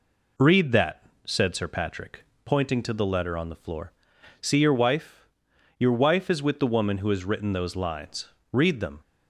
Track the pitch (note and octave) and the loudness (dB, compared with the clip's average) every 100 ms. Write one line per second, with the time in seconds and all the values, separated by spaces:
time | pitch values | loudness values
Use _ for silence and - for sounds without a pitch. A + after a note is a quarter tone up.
0 | _ _ _ - C#3 F#3+ D#3 A#2 D#2 - | _ _ _ 4 6 6 6 2 2 -6
1 | _ _ - - F#2+ - F2 - D#2+ - | _ _ -6 0 0 0 -6 -6 -6 -8
2 | F#2+ - _ _ - C#3+ C3 B2+ A2 A2 | -16 -18 _ _ -2 0 2 -2 -2 -2
3 | G2 F#2 F2 E2+ E2 D#2+ - D#2+ E2+ _ | 0 0 -2 -6 -8 -10 -10 -10 -10 _
4 | _ _ - _ - C#3+ D3+ B2+ A#2+ D3+ | _ _ -20 _ -2 2 2 4 2 0
5 | - - _ _ _ _ _ _ B2 A#2+ | -6 -20 _ _ _ _ _ _ 0 4
6 | C#3+ F3+ F#3 E3 C#3+ C#3+ C3 A2+ G#2 G2 | 2 2 0 -2 -2 0 0 0 0 -2
7 | G#2 G2 F#2 G#2 G#2 F#2+ F2+ F2 F2+ D#2 | -2 -2 -2 -4 -2 -2 -4 -4 -6 -6
8 | D2+ - - _ _ A#2 F3 C3 E2+ D2 | -12 -14 -16 _ _ 0 0 0 -6 -8
9 | _ _ | _ _